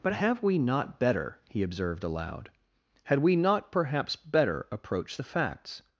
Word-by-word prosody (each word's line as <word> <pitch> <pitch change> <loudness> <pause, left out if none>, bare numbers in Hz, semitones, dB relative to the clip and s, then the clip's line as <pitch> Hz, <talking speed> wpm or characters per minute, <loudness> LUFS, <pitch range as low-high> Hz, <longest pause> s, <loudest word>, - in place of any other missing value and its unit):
'But 190 - +1
have 235 +4 +1
we 195 -3 +3
not 135 -1 0
better,' 125 -1 +1
he 105 - -2
observed 90 -2 -4
aloud, 80 +1 -6 0.5
'had 140 - +3
we 175 +5 +6
not 195 +4 +3
perhaps 150 -6 0
better 155 -3 +1
approach - - -5
the - - -6
facts? - - -4
145 Hz, 160 wpm, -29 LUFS, -, 0.5 s, we